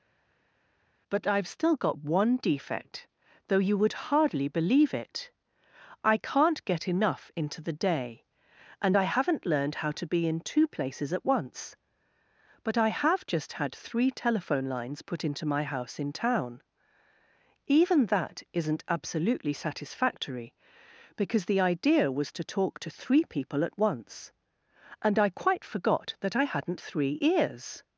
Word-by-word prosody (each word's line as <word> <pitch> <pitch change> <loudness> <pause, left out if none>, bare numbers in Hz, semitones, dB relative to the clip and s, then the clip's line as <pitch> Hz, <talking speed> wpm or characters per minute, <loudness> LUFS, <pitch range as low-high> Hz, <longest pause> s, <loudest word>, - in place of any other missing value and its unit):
But 205 +1 -2
I've 200 -2 +2
still 325 - +2
got 200 - -1
one 190 - +3
defect, 145 - -4 0.4
though 195 - +4
you 200 +1 +2
would 215 +8 0
hardly 290 - +3
believe 220 - +4
it: - - -6 0.7
I 220 0 +6
can't 305 +8 +2
get 180 -4 -2
enough 185 +3 0
into 155 -1 -4
the 165 0 -5
day, 150 - -2 0.6
and 195 0 +4
I 195 - +5
haven't 270 - +1
learned 150 -3 0
how 150 - -2
to 175 - -6
be 170 +1 +1
in 160 0 -1
two 310 - +3
places 135 - -5
at 185 - -3
once. 270 0 -1 0.9
But 225 0 -2
I 220 -1 +5
have 340 +10 +1
just - - -3
had - - -3
three 250 +3 0
telephone 175 - -1
lines 130 +3 -5
put 170 - -7
into 150 0 -3
my 145 0 0
house 130 -4 -6
in 145 -1 -3
town. 150 - -1 1.0
Even 310 - +5
that 190 -4 -1
isn't 155 -2 -1
absolutely 170 - -1
satisfactory, 145 - -4 0.6
because 205 -1 0
the 195 -2 +2
idea 185 - +3
was 145 +2 -3
to 170 - -6
talk 195 +1 -2
to 165 - -9
three 285 - +3
people 145 - -3
at - - -4
once, 200 - -2 0.7
and 215 0 +2
I 205 -1 +5
quite 375 - 0
forgot - - -1
that 195 -1 -3
I 275 - +4
hadn't 180 -10 -3
three 145 -1 -2
ears. 325 +5 +1
185 Hz, 150 wpm, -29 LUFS, 150-240 Hz, 1.0 s, I